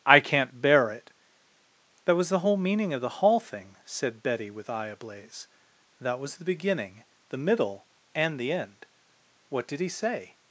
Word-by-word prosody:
I 135 +1 +13
can't 130 -3 +1
bear 145 -4 +7
it.'" 105 - -13 0.9
"That 175 - +5
was 180 0 +1
the 190 -1 +2
whole 205 +3 +3
meaning 195 -1 0
of 130 - -3
the 125 - -2
hall 210 +4 +6
thing," 100 - -14
said 110 -2 -5
Betty 115 -4 -2
with 105 +1 -14
eye 110 -1 -5
ablaze. 105 -1 -14 0.5
"That 125 -1 -3
was 140 +1 -9
the 175 - -16
beginning, 175 - -2 0.3
the - - -7
middle 135 - 0 0.3
and 155 -2 0
the 120 - -2
end. 105 - -6 0.6
What - - -4
did 145 - -7
he 185 - -2
say?" 215 +7 -5
140 Hz, 175 wpm, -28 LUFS, 110-185 Hz, 0.9 s, I